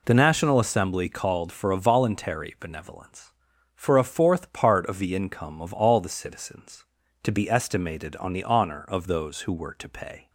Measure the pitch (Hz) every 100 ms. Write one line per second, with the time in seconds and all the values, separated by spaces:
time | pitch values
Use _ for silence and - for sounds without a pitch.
0 | - 120 151 156 156 131 110 110 95 92
1 | 87 - 98 90 87 - 101 95 110 120
2 | 123 98 - 78 73 - 82 78 - 82
3 | - - - _ _ _ _ _ - 135
4 | 127 - 165 180 - - 120 95 87 95
5 | 95 92 95 - 76 78 82 - 110 117
6 | 87 - - - - - - - _ _
7 | _ _ - 104 104 117 - 98 85 80
8 | 78 - 90 92 - 117 92 69 - 95
9 | 92 82 78 - - 85 78 - - -
10 | - - _